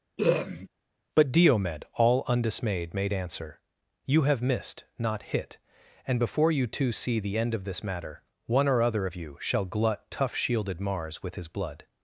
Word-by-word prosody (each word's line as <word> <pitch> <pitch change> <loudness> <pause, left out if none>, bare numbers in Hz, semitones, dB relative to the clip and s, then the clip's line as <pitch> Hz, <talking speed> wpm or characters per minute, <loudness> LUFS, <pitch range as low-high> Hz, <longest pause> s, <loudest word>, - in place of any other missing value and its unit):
But 150 -3 +6
Diomed 105 - +4
all 120 +2 +4
undismayed 110 -7 +1
made 100 +1 -1
answer, 85 -5 -3 0.5
"You 155 +4 +4
have 140 -3 +2
missed, 130 0 -1
not 110 -3 -2
hit, - - -5 0.5
and 125 -2 +1
before 150 +7 +2
you 135 -5 +1
two 120 +1 -1
see 115 -1 +3
the 100 +1 -3
end 115 0 0
of 100 -3 -4
this 95 +1 -1
matter 90 -6 -7 0.2
one 135 +4 +3
or 125 -4 +4
other 110 -5 +1
of 90 -1 -4
you 80 -5 -9
shall 100 - 0
glut 110 +3 -2
tough - - -2
shielded 100 -7 -1
Mars 90 -5 -4
with 90 +1 -6
his 90 -4 -7
blood." - - -7
110 Hz, 170 wpm, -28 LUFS, 95-125 Hz, 0.5 s, But